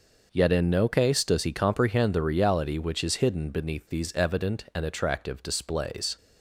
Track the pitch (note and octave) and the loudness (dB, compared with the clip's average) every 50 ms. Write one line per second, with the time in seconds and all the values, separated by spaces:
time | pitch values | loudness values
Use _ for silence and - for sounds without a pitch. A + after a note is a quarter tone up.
0 | _ _ _ _ _ _ _ F#2 F2+ E2+ F2+ F2+ F2 F2 F2 F2+ G#2+ A#2 - C#3 | _ _ _ _ _ _ _ 2 4 4 4 4 4 2 2 2 2 2 2 2
1 | B2 B2+ C#3 - - - F#2 D#2 - F2 D2+ - G2 G2 G#2 - B2 A#2 G2 A#2+ | 2 2 2 0 2 2 0 0 0 -4 -2 0 0 0 2 2 0 2 2 2
2 | A#2+ G#2+ F2 E2+ D#2 D#2 D#2 F2 G2+ G#2 F#2+ E2+ D2+ D2 D2 D#2+ D#2 E2 E2 - | 2 2 2 0 0 0 2 2 4 4 4 2 0 -2 -4 -4 -4 -4 -4 -2
3 | - E2+ - - C3 B2+ G2 F2 D#2 D2+ C#2 E2 D#2 D#2+ D#2 D2+ _ _ - E2 | -2 -4 0 2 0 0 0 0 -4 -4 -4 -4 -4 -4 -6 -6 _ _ -4 -4
4 | E2 E2 - D#2+ F2+ E2+ F#2+ F#2 F2+ G2 A2 - - - _ E2+ D#2+ D#2 - - | -4 -4 0 0 0 0 0 -2 -2 -2 -4 -6 -8 -10 _ -4 -4 -4 -4 -2
5 | - D#2 C#2+ - _ - C2 - - D#2+ - - - - E2 D#2+ C#2+ G1+ - - | -2 -2 -2 -2 _ -10 -10 -8 -8 -6 -6 -6 -6 -4 -4 -4 -4 -6 -8 -8
6 | - - - _ _ _ _ _ | -8 -8 -8 _ _ _ _ _